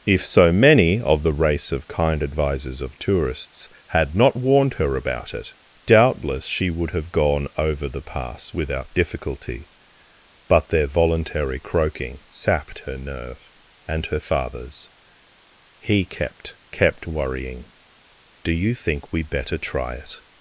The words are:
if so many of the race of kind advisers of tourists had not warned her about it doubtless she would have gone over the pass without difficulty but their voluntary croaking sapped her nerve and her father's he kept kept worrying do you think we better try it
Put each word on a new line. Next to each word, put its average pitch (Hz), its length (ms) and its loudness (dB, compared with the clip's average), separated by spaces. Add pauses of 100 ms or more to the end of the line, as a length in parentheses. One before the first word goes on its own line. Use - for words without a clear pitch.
if 95 200 4
so 87 260 8
many 107 480 6
of 76 220 2
the 78 120 2
race 73 380 0
of 67 160 -6
kind 80 360 0
advisers 67 580 -4
of 64 160 -10
tourists - 720 -2 (180)
had 80 280 0
not 123 200 4
warned 135 400 2
her 69 200 0
about 64 400 -4
it 55 180 -10 (320)
doubtless 107 640 4
she 92 240 -2
would 82 200 -2
have 82 200 -4
gone 73 440 2
over 76 320 -2
the 64 140 -8
pass - 500 -8
without 69 440 -6
difficulty - 760 -4 (800)
but 85 220 4
their 78 180 2
voluntary 78 720 0
croaking 76 680 -2
sapped - 520 -2
her 67 180 -8
nerve 64 520 -10 (380)
and 80 180 -2
her 76 140 -2
father's 64 680 -4 (880)
he 101 260 2
kept - 520 -8 (140)
kept - 360 0
worrying 65 680 -6 (680)
do 87 100 -2
you 98 220 0
think - 380 -4
we 82 100 -2
better 76 340 -4
try 62 380 -6
it - 260 -14 (200)